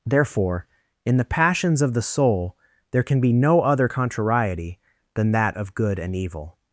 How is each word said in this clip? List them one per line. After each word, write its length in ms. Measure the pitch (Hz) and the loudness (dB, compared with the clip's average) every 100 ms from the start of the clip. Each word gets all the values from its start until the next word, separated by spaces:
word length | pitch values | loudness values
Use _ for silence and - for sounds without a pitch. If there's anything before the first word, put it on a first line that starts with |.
Therefore, 600 | - 139 143 - 92 90 - _ _ _ | 2 2 2 0 0 -2 -6 _ _ _
in 120 | - 123 | 0 0
the 80 | |
passions 560 | 120 - 165 180 180 147 | 0 2 2 2 0 0
of 120 | 143 | 0
the 80 | 120 | -2
soul, 560 | - - 135 98 90 _ _ _ _ | -4 0 0 0 -4 _ _ _ _
there 120 | 127 | -2
can 180 | 123 135 | 0 2
be 120 | 123 | 2
no 280 | 120 143 170 | 4 4 4
other 260 | 131 139 | 2 2
contrariety 920 | 123 - 123 - 107 120 107 85 85 87 _ _ _ | 0 0 -4 -2 0 0 -2 -4 -10 -14 _ _ _
than 180 | - 107 | -2 0
that 240 | 110 107 - | 2 0 -2
of 180 | 98 | -8
good 240 | - 110 95 | -4 -2 -2
and 160 | 87 | -4
evil. 440 | 92 92 82 78 _ _ | -4 -6 -8 -14 _ _